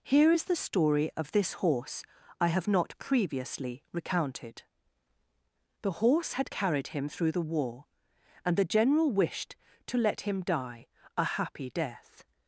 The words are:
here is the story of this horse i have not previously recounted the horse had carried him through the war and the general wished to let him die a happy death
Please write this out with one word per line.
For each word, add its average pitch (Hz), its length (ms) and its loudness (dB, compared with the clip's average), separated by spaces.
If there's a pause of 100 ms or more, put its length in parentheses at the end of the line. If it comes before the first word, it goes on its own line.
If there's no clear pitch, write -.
here 302 300 6
is 339 140 2
the 359 100 0
story 151 600 2
of - 160 -6
this 202 220 0
horse 139 500 -2 (380)
i 170 60 4
have 170 200 0
not 196 320 0
previously 131 920 -2
recounted 151 720 -4 (1160)
the 190 120 -2
horse 269 400 2
had - 220 -4
carried 151 380 -2
him 143 200 -4
through 160 240 0
the 175 80 -2
war 143 460 -4 (580)
and 175 120 2
the 196 80 2
general 277 460 4
wished - 460 -2 (300)
to - 120 -2
let 220 240 0
him 196 200 -2
die 127 440 -4 (300)
a 165 80 0
happy - 460 -4
death - 540 -6 (240)